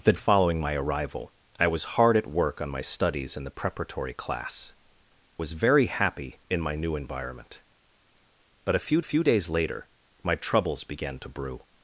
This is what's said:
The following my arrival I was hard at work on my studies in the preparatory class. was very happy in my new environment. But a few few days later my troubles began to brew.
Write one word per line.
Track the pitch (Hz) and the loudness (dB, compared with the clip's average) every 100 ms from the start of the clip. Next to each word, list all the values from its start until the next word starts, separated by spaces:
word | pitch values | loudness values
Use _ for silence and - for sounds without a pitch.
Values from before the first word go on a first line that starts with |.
The | - | 4
following | 92 - 101 90 82 | 2 4 4 4 2
my | 73 | -2
arrival | 71 71 73 71 - 60 _ _ - | -2 -2 -2 -4 -6 -12 _ _ 0
I | 85 | 2
was | 82 - - | 2 -2 4
hard | 117 | 6
at | 110 - | 6 2
work | 78 76 - | 0 0 0
on | 73 | -6
my | 67 | -4
studies | - - 90 73 67 | -4 0 0 0 -6
in | - | -6
the | 69 | -8
preparatory | - 95 - 82 - 65 | -4 -6 -4 -8 -6 -6
class. | - - 60 60 - - - _ _ _ _ _ - | -8 -6 -6 -6 -8 -10 -18 _ _ _ _ _ -8
was | 78 | -8
very | 80 117 147 | 0 4 4
happy | 110 - 98 - 71 - _ | 4 2 0 0 -12 -14 _
in | 87 | -2
my | 78 | -2
new | 76 82 76 | -2 -2 -4
environment. | 67 65 64 62 - - _ _ _ _ _ _ _ _ _ _ | -4 -8 -8 -12 -18 -20 _ _ _ _ _ _ _ _ _ _
But | - | 0
a | 90 | 0
few | - 160 | 2 0
few | 160 151 | 2 0
days | 151 110 82 | 4 2 2
later | 82 80 55 - _ _ _ | 0 -2 -4 -12 _ _ _
my | 82 82 | -2 -2
troubles | - 113 87 73 | 2 2 2 -6
began | - 76 73 71 | -8 -6 -6 -8
to | - | -10
brew. | 69 67 58 - _ | -8 -8 -10 -16 _